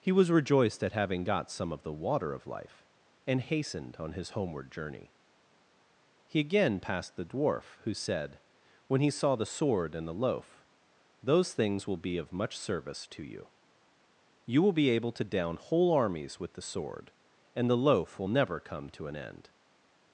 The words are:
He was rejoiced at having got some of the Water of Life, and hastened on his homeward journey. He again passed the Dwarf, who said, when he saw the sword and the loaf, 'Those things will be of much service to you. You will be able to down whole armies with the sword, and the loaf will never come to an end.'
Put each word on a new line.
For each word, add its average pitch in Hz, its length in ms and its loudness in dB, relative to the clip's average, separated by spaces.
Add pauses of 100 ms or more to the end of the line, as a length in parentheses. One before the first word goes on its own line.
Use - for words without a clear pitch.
He 190 100 2
was 185 200 6
rejoiced 139 520 6
at 95 100 0
having 95 320 0
got 92 280 0
some 87 220 -4
of 73 100 -10
the 80 80 -6
Water 85 400 -2
of 67 160 -10
Life, 50 400 -12 (400)
and 131 140 2
hastened 90 560 -6
on 80 160 -8
his 87 160 -8
homeward 76 420 -6
journey. 71 420 -10 (1120)
He - 140 0
again 151 400 2
passed - 380 -4
the 90 80 -6
Dwarf, 117 580 -2
who 110 100 -4
said, 78 460 -4 (480)
when 135 140 2
he 147 100 4
saw 139 240 0
the 110 100 -2
sword 98 480 0
and 82 140 -6
the 82 60 -6
loaf, 95 520 -4 (560)
'Those 165 320 2
things 101 320 0
will 98 120 -4
be 87 200 -4
of 80 140 -6
much 98 260 -4
service 76 500 -6
to - 160 -14
you. 50 260 -14 (960)
You 131 180 4
will 202 100 4
be 151 160 4
able 117 220 2
to - 120 -6
down 90 340 0
whole 175 340 2
armies 95 480 0
with 90 140 -8
the - 80 -12
sword, 65 500 -8 (420)
and 123 160 0
the 120 80 4
loaf 123 400 4
will 98 120 -4
never 104 320 0
come 73 320 -10
to - 160 -12
an 73 80 -8
end.' 50 340 -12 (640)